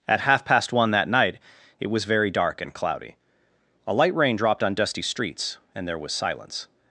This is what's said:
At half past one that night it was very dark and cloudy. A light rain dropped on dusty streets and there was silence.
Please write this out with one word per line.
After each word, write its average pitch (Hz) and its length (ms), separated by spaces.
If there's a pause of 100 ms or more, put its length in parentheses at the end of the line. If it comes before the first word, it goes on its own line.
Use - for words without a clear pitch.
At 107 140
half 135 240
past - 280
one 117 180
that 101 160
night 107 300 (420)
it - 80
was 107 180
very 107 240
dark 87 320
and 71 120
cloudy. 76 420 (720)
A 101 60
light 156 220
rain 139 200
dropped 107 280
on 101 100
dusty 98 280
streets - 560 (160)
and 92 140
there 85 100
was 76 160
silence. 73 540 (240)